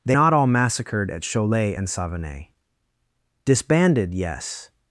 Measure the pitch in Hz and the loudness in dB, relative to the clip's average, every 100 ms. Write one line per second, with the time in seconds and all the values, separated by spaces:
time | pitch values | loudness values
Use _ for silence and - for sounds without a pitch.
0 | - 147 156 156 131 123 123 - 113 110 | 2 4 4 4 4 4 2 -2 -4 -4
1 | 98 82 - 117 107 113 107 92 95 - | -4 -6 -4 -2 0 0 0 -2 -6 -4
2 | 87 85 78 71 76 _ _ _ _ _ | -6 -6 -8 -12 -16 _ _ _ _ _
3 | _ _ _ _ - 131 - 156 180 135 | _ _ _ _ 0 0 2 2 4 2
4 | 92 90 87 71 - - - _ _ | 0 -4 -6 -6 -12 -14 -18 _ _